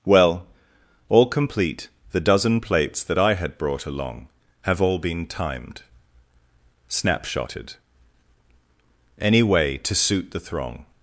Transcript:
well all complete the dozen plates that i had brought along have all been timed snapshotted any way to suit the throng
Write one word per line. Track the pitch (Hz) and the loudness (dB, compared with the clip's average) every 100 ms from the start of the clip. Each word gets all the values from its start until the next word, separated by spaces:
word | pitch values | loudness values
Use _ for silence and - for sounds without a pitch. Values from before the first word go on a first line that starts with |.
well | - 98 87 87 - _ _ _ _ _ _ | 8 6 6 2 -10 _ _ _ _ _ _
all | 110 123 | 4 4
complete | 143 143 - 87 - - _ - | 0 -2 0 -2 -4 -16 _ -6
the | 92 | -2
dozen | 82 98 113 113 | 2 2 2 -2
plates | - 85 73 - | 0 0 0 -4
that | - 85 | -4 0
i | 104 | 0
had | 95 80 - | 0 -6 -6
brought | 76 69 | -6 -4
along | 73 69 67 58 - _ _ _ | -8 -8 -10 -12 -20 _ _ _
have | - 90 | -4 0
all | 92 90 | 0 0
been | 85 85 82 | -4 -6 -8
timed | - 80 64 60 - - - _ _ _ _ _ _ _ _ _ | -8 -8 -8 -12 -20 -20 -20 _ _ _ _ _ _ _ _ _
snapshotted | - 101 85 - - 60 - 53 - _ _ _ _ _ _ _ _ _ _ _ _ _ _ | -4 -2 -2 -4 -6 -6 -12 -16 -20 _ _ _ _ _ _ _ _ _ _ _ _ _ _
any | 104 113 | 2 4
way | 110 90 73 67 | 4 2 2 -4
to | - | -6
suit | - - 98 - | -4 -2 -2 -4
the | 85 | -12
throng | - 80 64 58 - _ | -8 -8 -8 -12 -20 _